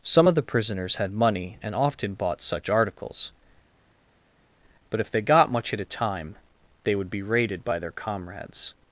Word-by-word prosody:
Some 165 +2 +7
of 180 -3 +6
the 150 - +4
prisoners 105 -7 0
had 100 -1 -2
money 105 -5 +1
and 105 -1 -6
often 140 -8 0
bought - - -3
such - - -1
articles, - - 0 1.6
but - - -2
if - - -2
they 110 - +1
got 155 +4 +7
much 120 -2 -1
at - - -2
a 100 - -5
time 95 -9 -4 0.5
they 105 - +3
would 95 -2 -4
be 100 0 -5
raided 110 -3 0
by 85 - -1
their 85 -1 -7
comrades. 95 -4 -6
105 Hz, 175 wpm, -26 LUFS, 95-115 Hz, 1.6 s, Some